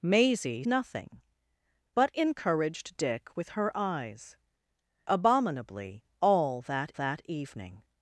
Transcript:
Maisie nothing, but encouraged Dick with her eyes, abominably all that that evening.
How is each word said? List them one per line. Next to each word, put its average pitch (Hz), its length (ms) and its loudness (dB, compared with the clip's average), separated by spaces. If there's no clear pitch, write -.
Maisie 185 640 2
nothing, - 540 -4
but 262 200 4
encouraged 165 840 0
Dick 120 400 -4
with 175 140 -6
her 208 260 -2
eyes, 147 600 -6
abominably 143 960 0
all 156 420 4
that 139 300 -4
that 139 360 -4
evening. 110 560 -10